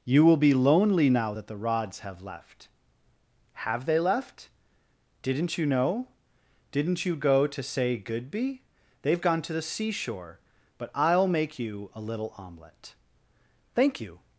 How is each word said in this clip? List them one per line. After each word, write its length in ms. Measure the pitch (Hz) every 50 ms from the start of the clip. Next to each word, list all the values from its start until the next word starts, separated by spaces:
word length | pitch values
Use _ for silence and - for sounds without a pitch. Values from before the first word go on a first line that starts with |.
| _
"You 200 | 123 127 147 156
will 120 | 165 165
be 160 | 147 147 147 139
lonely 560 | 131 127 139 151 180 208 214 196 175 151 135
now 240 | 123 120 113 110 107
that 140 | 107 101
the 100 | - 110
Rods 420 | 98 107 113 113 113 110 101 98 -
have 220 | - 101 92 87
left." 460 | 92 98 90 80 - _ - _ - _ _ _ _ _ _ _ _ _ _ _ _ _ _ _ _ _ _
"Have 320 | - - 110 117 123 131
they 140 | 156 156 165
left?" 500 | 170 180 202 262 269 - _ - - _ _ _ _ _ _ _ _ _ _ _ _ _ _ _
"Didn't 360 | - 131 131 143 170 170 -
you 80 | - 160
know? 420 | 147 135 127 127 151 202 240 254 _ _ _ _ _ _ _ _ _ _ _ _ _
Didn't 320 | - 139 147 170 180 175 -
you 120 | 185 170
go 320 | 143 139 143 135 135 143
to 140 | 147 - -
say 360 | 127 - - 135 127 123 123
goodby? 640 | 107 101 - 113 117 123 139 175 214 247 269 269 254 _ _ _ _ _ _ _ _
They've 180 | - 139 170 175
gone 220 | 175 175 165 165 156
to 100 | - 156
the 80 | 165
seashore.... 800 | 160 - - - 214 220 214 - - - 107 92 87 82 82 _ _ _ _ _ _ _ _
But 140 | _ 123 - -
I'll 340 | 139 151 165 175 180 196
make 320 | 185 175 156 156 147 - -
you 320 | 120 110 104 101 104 95 _
a 60 | 113
little 340 | 107 107 113 107 110 110 -
omelette." 560 | - 95 90 87 80 80 80 _ _ - - - _ _ _ _ _ _ _ _ _ _ _ _ _ _ _ _
"Thank 240 | 226 262 294 - -
you." 200 | 113 92 85 87 _ _ _